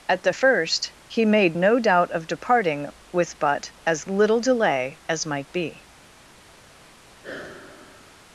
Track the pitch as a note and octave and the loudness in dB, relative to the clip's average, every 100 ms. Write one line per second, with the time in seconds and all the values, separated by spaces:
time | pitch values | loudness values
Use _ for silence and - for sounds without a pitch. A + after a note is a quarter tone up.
0 | - F#3 F#3+ F3 C4 A3 E3 - - - | -2 0 0 2 2 2 0 -4 -6 -12
1 | - - A3 G#3+ F3+ D#3+ F#3+ B3+ A3 F3 | -6 0 4 4 4 4 2 4 4 2
2 | F3 F3 D#3+ E3 - B3 F3 C#3+ C#3+ - | 2 -4 -6 -8 0 2 2 -4 -8 -14
3 | - F3 E3+ - D3 C#3+ - - - D#3 | -6 -2 -2 -2 -2 -2 -6 -6 -4 -4
4 | - G3 G#3+ A#3 A#3+ B3 G3 C3+ C3 - | -4 0 2 2 2 2 2 0 -4 -8
5 | - D#3+ D#3+ C#3+ C#3 F3+ D3+ - - - | -6 -6 -4 -8 -6 -6 -6 -10 -20 -20
6 | - - - - - - - - - - | -20 -20 -20 -20 -20 -20 -20 -20 -20 -20
7 | - - - B2+ - - - - - - | -20 -20 -18 -16 -16 -20 -20 -20 -20 -20
8 | - - - | -20 -20 -20